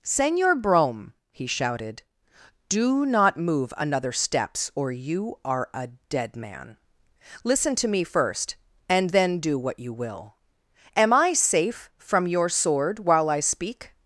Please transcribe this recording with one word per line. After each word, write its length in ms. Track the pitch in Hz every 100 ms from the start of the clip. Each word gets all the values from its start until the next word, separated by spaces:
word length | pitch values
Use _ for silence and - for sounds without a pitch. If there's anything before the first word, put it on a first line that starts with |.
"Señor 580 | - - 285 349 370 302
Brome," 520 | 208 175 143 113 101 _ _
he 140 | -
shouted, 580 | 127 - 123 117 110 113 _ _ _ _ - _ _
"do 360 | 208 247 269
not 320 | 285 233 196 -
move 360 | 170 151 127 -
another 340 | 147 139 123
steps 600 | - - 139 107 - -
or 180 | - 135
you 480 | 123 131 175 220 -
are 240 | 131 131 -
a 140 | 123 123 123 _
dead 260 | 139 117
man. 420 | 117 110 76 117 107 _ _ _ _ - -
Listen 320 | 233 277 311
to 120 | 262 233
me 160 | 202
first, 520 | 170 175 120 - - - _ _ -
and 220 | 185 185
then 300 | 190 185 175
do 200 | 156 139
what 200 | 127 -
you 120 | 120
will. 440 | 117 117 95 107 _ _ _ _ _ -
Am 180 | - 220
I 200 | 254 349
safe 580 | 330 - 180 165 - - _
from 300 | - 190 180
your 220 | 175 175
sword 500 | - 175 143 147 -
while 300 | 175 160 156
I 100 | 147
speak?" 540 | 147 - 185 247 - _